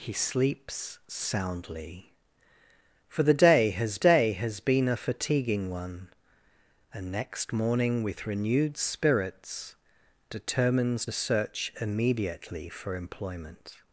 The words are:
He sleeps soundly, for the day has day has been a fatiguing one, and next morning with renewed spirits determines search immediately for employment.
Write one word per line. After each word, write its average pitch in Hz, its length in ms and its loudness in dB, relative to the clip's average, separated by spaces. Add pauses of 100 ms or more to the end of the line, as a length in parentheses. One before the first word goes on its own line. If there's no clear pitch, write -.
He 107 100 -8
sleeps - 840 -2 (100)
soundly, 87 1080 -6 (920)
for - 140 -4
the 151 140 6
day 143 340 8
has 104 300 -2
day 147 340 6
has 104 300 -4
been 131 280 2
a 123 80 0
fatiguing 117 760 -2
one, 90 400 -8 (840)
and 92 160 -6
next - 420 -6
morning 120 520 0
with 104 240 -6
renewed 117 500 0
spirits - 960 -2 (560)
determines 123 800 0
search - 600 -2 (100)
immediately 104 880 -2
for - 260 -6
employment. 90 840 -10 (160)